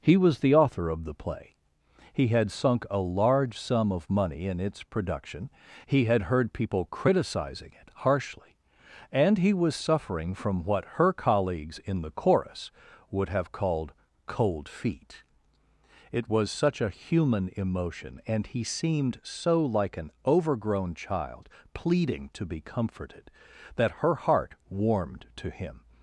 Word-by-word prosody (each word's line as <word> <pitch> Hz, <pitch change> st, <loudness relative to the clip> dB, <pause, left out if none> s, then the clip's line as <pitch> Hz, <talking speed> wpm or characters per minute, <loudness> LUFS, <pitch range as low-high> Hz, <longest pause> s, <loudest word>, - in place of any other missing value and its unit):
He 160 Hz, +4 st, +8 dB
was 175 Hz, -9 st, +5 dB
the 135 Hz, +2 st, +6 dB
author 120 Hz, -, +5 dB
of 80 Hz, 0 st, -5 dB
the 75 Hz, -, -8 dB
play. 75 Hz, -, -10 dB, 0.6 s
He 135 Hz, -, +2 dB
had 110 Hz, -3 st, +3 dB
sunk 110 Hz, +6 st, +1 dB
a 100 Hz, -, -1 dB
large 110 Hz, +6 st, +2 dB
sum 110 Hz, -5 st, +1 dB
of 90 Hz, -4 st, -6 dB
money 95 Hz, -3 st, 0 dB
in 90 Hz, -2 st, -3 dB
its 100 Hz, +1 st, -5 dB
production, -, -, -6 dB, 0.4 s
he 135 Hz, -3 st, +4 dB
had 115 Hz, +1 st, +4 dB
heard 125 Hz, -3 st, +1 dB
people 105 Hz, -7 st, -2 dB
criticizing -, -, -1 dB
it -, -, -27 dB
harshly, -, -, -1 dB, 0.6 s
and 150 Hz, +11 st, +5 dB
he 195 Hz, +3 st, +4 dB
was 170 Hz, -7 st, +2 dB
suffering 95 Hz, -, -1 dB
from 95 Hz, -2 st, -3 dB
what 100 Hz, 0 st, 0 dB
her 180 Hz, +4 st, +5 dB
colleagues 90 Hz, -, 0 dB
in 95 Hz, -4 st, -5 dB
the 80 Hz, -1 st, -9 dB
chorus -, -, +1 dB, 0.4 s
would 95 Hz, 0 st, -1 dB
have -, -, -2 dB
called 80 Hz, -2 st, -2 dB, 0.3 s
cold 75 Hz, -2 st, -1 dB
feet. -, -, -7 dB, 0.9 s
It 120 Hz, -1 st, -3 dB
was 110 Hz, -2 st, +2 dB
such 145 Hz, -4 st, +1 dB
a 115 Hz, -, +1 dB
human 115 Hz, -, +1 dB
emotion 90 Hz, -4 st, -5 dB
and 110 Hz, -2 st, -2 dB
he 120 Hz, -, -5 dB
seemed 145 Hz, -1 st, -1 dB
so 165 Hz, -2 st, +1 dB
like 105 Hz, -8 st, 0 dB
an 80 Hz, -3 st, -9 dB
overgrown 110 Hz, -, +1 dB
child -, -, -7 dB, 0.3 s
pleading 170 Hz, -, 0 dB
to -, -, -7 dB
be 80 Hz, -, -8 dB
comforted 115 Hz, +8 st, -7 dB, 0.5 s
that -, -, +1 dB
her -, -, +3 dB
heart -, -, +1 dB
warmed 100 Hz, -, -1 dB
to -, -, -8 dB
him. -, -, -11 dB
105 Hz, 150 wpm, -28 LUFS, 90-135 Hz, 0.9 s, He